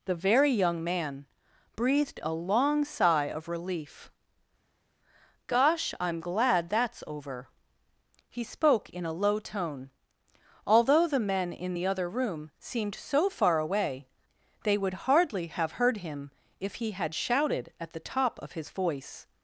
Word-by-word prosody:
The 185 -1 0
Very 220 - +5
Young 175 -9 +1
Man 155 -6 -3 0.5
breathed 275 +5 +1
a 160 - -2
long 235 - +2
sigh 175 - +3
of 155 +3 -6
relief. 170 -2 -6 1.4
"Gosh, 300 +6 +3
I'm 170 -2 -2
glad 175 0 +1
that's 235 +3 0
over." 140 -4 -9 0.8
He 240 - -6
spoke 270 0 +2
in 180 0 -7
a 160 -1 -4
low 205 +3 +2
tone, 160 -11 -6 0.7
although 275 +10 +6
the 275 -4 +1
men 190 -4 -1
in 180 0 -5
the 175 +1 -2
other 185 -2 -1
room 180 - -3
seemed 215 -4 -4
so 315 +8 +1
far 170 - +3
away 155 -6 -1 0.6
they 205 -1 +4
would 190 +4 -4
hardly 265 - +4
have 165 +5 -4
heard 245 -3 +4
him 145 -5 -8 0.3
if 195 +1 -5
he 225 -2 -3
had 165 -5 -4
shouted 260 - 0
at 165 -1 -9
the 165 - -9
top 260 -2 0
of - - -11
his 160 -4 -7
voice. 170 -8 -4
190 Hz, 150 wpm, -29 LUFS, 165-245 Hz, 1.4 s, although